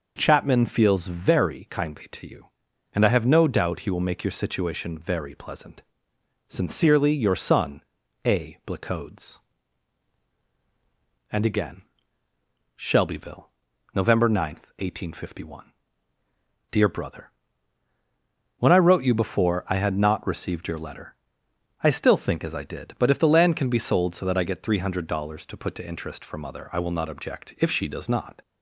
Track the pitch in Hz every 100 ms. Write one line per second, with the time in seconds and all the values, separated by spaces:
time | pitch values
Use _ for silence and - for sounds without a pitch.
0 | _ - - 151 104 123 120 - 107 98
1 | 90 87 98 160 90 71 - - 82 76
2 | - - - - - _ _ _ _ 104
3 | 104 120 117 160 160 107 87 82 - 90
4 | 90 87 98 - 98 - 87 82 85 78
5 | 90 85 73 - - 76 - - _ _
6 | _ _ _ _ _ - 90 - 156 147
7 | 147 151 107 92 - 139 73 71 _ _
8 | _ _ 123 98 78 - - 87 - 87
9 | 69 - - - _ _ _ _ _ _
10 | _ _ _ _ _ _ _ _ _ _
11 | _ _ _ 107 110 101 76 90 _ _
12 | _ _ _ _ _ _ _ _ - 117
13 | 87 78 - - _ _ _ _ _ 101
14 | 95 113 117 104 78 76 _ - 92 -
15 | 85 - - - 80 69 - _ _ _
16 | _ _ _ _ _ _ _ 107 104 -
17 | 73 - - _ _ _ _ _ _ _
18 | _ _ _ _ _ _ 123 185 175 180
19 | 131 113 110 - 87 87 - 98 101 95
20 | 104 107 - - - 85 - 82 78 -
21 | - _ _ _ _ _ _ _ 156 -
22 | 262 208 - 85 78 78 73 76 - -
23 | 123 135 156 160 175 165 127 120 - 95
24 | 90 87 92 92 90 90 - 101 95 90
25 | 82 80 76 78 - - 95 - 87 85
26 | 78 - - 80 71 71 76 85 87 85
27 | 80 71 - 71 - - 165 - 82 76
28 | 76 120 - - _ _